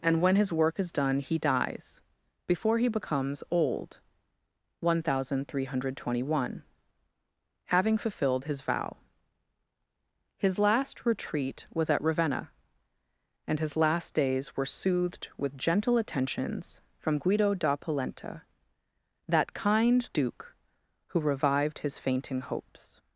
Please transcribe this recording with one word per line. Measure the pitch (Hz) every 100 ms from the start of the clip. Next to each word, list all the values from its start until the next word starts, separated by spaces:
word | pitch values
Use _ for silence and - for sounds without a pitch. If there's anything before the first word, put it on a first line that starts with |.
And | 170 165
when | 180
his | 196 202
work | 160 160 -
is | 180
done | - 139 135
he | 139 165
dies, | 151 131 - - - - _ _ _ _ -
before | 175 220 226
he | 240
becomes | 214 - 143 135 139 -
old | 175 143 90 - - _ _ _ _ _ _ _ _
(one | 170 165
thousand | 160 135 131 135 139
three | 139 131
hundred | 131 135 135
twenty | - 120 135
one), | 156 123 151 - _ _ _ _ _ _ _ _ _ -
having | 180 202 220
fulfilled | 220 - 139 131 147
his | 139
vow. | - 85 50 - _ _ _ _ _ _ _ _ _ _ _ _ _ _
His | 196 190
last | 208 233 269 - 240
retreat | 220 - 151 135 - -
was | 165 160
at | 143
Ravenna, | 156 156 160 127 - _ _ _ _ _ _ _ _ _ -
and | 156
his | 156 160
last | 156 165 -
days | - 135 131 139 -
were | 135
soothed | - 190 180 180 - - -
with | 139 143
gentle | - 180 226 240
attentions | 220 139 131 - 131 135 - - _ _
from | - 151
Guido | 180 202 208
da | 196 151 143
Polenta, | - 143 131 - - 160 _ _ _ _ _ _ _ _ -
that | 165 -
kind | - 202 220 233 247 -
duke | - 127 _ - _ _ _ _ _ _
who | 170
revived | 151 135 143 139 147 -
his | 143 -
fainting | 139 131 - 131
hopes. | 127 113 _ - - - _